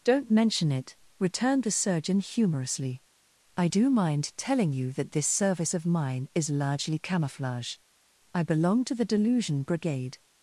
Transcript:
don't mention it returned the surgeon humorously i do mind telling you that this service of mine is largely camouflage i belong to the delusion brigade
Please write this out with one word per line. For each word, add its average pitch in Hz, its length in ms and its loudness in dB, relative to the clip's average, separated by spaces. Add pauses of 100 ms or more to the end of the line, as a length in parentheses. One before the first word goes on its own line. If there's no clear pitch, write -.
don't 254 280 2
mention 214 400 4
it 131 240 -4 (240)
returned 247 420 2
the 226 80 -2
surgeon 185 520 0
humorously 135 800 -2 (520)
i 175 120 2
do 202 240 2
mind 165 480 2
telling 233 340 0
you 131 220 -4
that - 180 -4
this 147 160 -2
service 180 460 0
of 165 120 -4
mine 139 480 -2
is 156 160 -2
largely 143 500 -2
camouflage 135 760 -4 (580)
i 175 100 0
belong 175 420 2
to 285 100 -4
the 233 80 0
delusion 208 600 0
brigade 139 560 -4 (240)